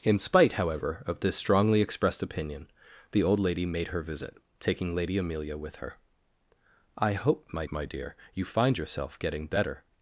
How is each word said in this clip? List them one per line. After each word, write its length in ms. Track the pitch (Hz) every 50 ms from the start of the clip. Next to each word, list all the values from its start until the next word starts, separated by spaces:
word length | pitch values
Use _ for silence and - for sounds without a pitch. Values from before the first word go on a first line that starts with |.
| -
In 140 | 110 107
spite, 360 | 98 - - - 185 170 123 -
however, 500 | - 92 82 80 73 - 73 85 - -
of 140 | - 85 -
this 160 | - 95 -
strongly 480 | - - - 98 98 104 110 110 107
expressed 420 | 104 - - - - 92 - - -
opinion, 460 | 87 - - 78 76 73 71 69 _ _ _ - - - - - _
the 120 | - 107 85
old 160 | 90 104 101
lady 260 | 98 90 87 82 87
made 240 | 87 82 85 85 -
her 120 | - 87
visit, 360 | 78 78 78 76 - - - - _ _ _ _
taking 360 | - - 87 - 92 87 85
Lady 220 | 87 85 85 92
Amelia 400 | 98 90 85 80 78 76 76 73
with 200 | 76 76 76 -
her. 200 | - 69 69 - _ _ _ _ _ _ _ _ _ _ _ _ _ _ _ _ _ _ _ _
"I 180 | - 107 107 101
hope, 340 | 92 101 135 160 - _ -
my 140 | - 80 80 73
my 140 | 76 76 73
dear, 320 | 69 - 71 65 71 - _ - - _
you 100 | 92 92
find 360 | - - 110 120 135 127 -
yourself 400 | 76 - - - 69 73 - -
getting 260 | - 80 76 76 78
better." 380 | 78 - 98 101 76 69 - _ _ _ _